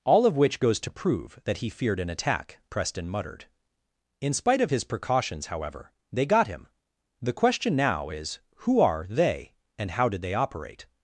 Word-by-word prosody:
"All 230 - +7
of 235 - +5
which 140 -1 +4
goes 115 -5 +3
to - - -6
prove - - -3
that - - -2
he 115 - -4
feared 105 -4 -2
an 90 -1 -3
attack," 85 - -2
Preston 90 -1 -4
muttered. 105 0 -7 0.7
"In 140 +1 0
spite 250 - +3
of 240 - +3
his 130 -4 0
precautions, 115 - -1
however, - - -8 0.2
they 130 +2 0
got 225 +7 +5
him! - - -11 0.5
The - - -1
question 235 - +3
now 100 - +1
is: 75 0 -7 0.2
Who 245 0 +3
are 80 +2 +4
'they' 110 - 0 0.2
and 100 -5 -5
how 125 +4 +3
did 95 -5 -5
they 95 +1 -4
operate?" - - -4
120 Hz, 185 wpm, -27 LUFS, 90-140 Hz, 0.7 s, All